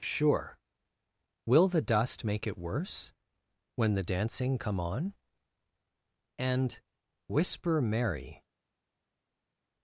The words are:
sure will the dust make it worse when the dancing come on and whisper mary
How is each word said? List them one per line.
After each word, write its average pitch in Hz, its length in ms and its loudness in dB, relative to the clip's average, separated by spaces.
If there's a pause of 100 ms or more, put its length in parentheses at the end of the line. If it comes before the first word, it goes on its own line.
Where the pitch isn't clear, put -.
sure - 540 0 (880)
will 147 220 6
the 175 140 2
dust 113 420 0
make 107 220 -2
it 95 120 -4
worse 92 560 -6 (640)
when 110 200 2
the 95 80 0
dancing 110 540 0
come 104 220 -2
on 107 340 -4 (1200)
and 127 420 0 (480)
whisper 160 540 0
mary 104 640 -2 (1400)